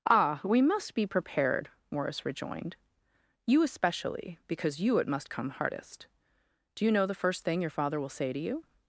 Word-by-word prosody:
"Ah, 145 0 +6
we 220 +6 +5
must 370 +9 +3
be 220 - +1
prepared," 185 -2 0 0.2
Morris - - -4
rejoined; - - -6 0.7
"you 275 +7 +6
especially, 180 - -2
because 160 -2 -2
you 235 +6 +3
it - - +2
must - - -3
come - - -5
hardest. - - -6 0.7
Do 215 - 0
you 225 - +5
know 200 -2 +5
the 200 - -2
first 185 -1 -1
thing 175 +1 0
your 165 - -1
father 150 0 -1
will 140 -1 -5
say 135 -1 -3
to 140 - -5
you?" 270 - -4
185 Hz, 180 wpm, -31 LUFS, 155-235 Hz, 0.7 s, Ah